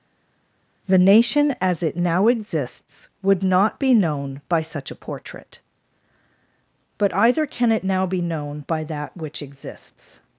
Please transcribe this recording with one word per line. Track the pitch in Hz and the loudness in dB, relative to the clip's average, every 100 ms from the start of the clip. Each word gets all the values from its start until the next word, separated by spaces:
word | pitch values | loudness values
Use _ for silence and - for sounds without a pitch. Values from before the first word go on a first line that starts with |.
| _ _ _ _ _ _ _ _ - | _ _ _ _ _ _ _ _ 0
The | 185 | 4
nation | 185 214 233 294 294 - | 6 6 4 2 0 0
as | 185 170 | -2 0
it | 165 175 | -2 -2
now | 175 170 214 | 0 2 2
exists | 240 208 156 123 - _ - - _ | 0 -2 -4 -4 -10 _ -20 -20 _
would | 190 190 | 0 2
not | 185 185 208 - | 2 2 2 0
be | 262 | 2
known | 233 170 143 139 139 _ | 4 2 -2 -6 -8 _
by | 165 | -2
such | 156 147 - | -2 -8 -10
a | |
portrait; | 127 - 139 - - - - _ _ _ _ _ _ _ _ _ _ _ _ _ _ | -12 -8 -8 -10 -16 -16 -20 _ _ _ _ _ _ _ _ _ _ _ _ _ _
but | 202 | -2
either | 185 233 254 302 | 2 2 2 -4
can | - 240 | 0 0
it | 220 | 0
now | 190 190 | 0 -2
be | 185 180 | -2 -2
known | 175 160 147 147 - | -2 -4 -6 -8 -4
by | 160 | -4
that | 151 151 147 - | -4 -6 -8 -8
which | 156 - | -10 -8
exists. | 139 139 139 104 - _ - - _ | -12 -10 -12 -12 -20 _ -20 -20 _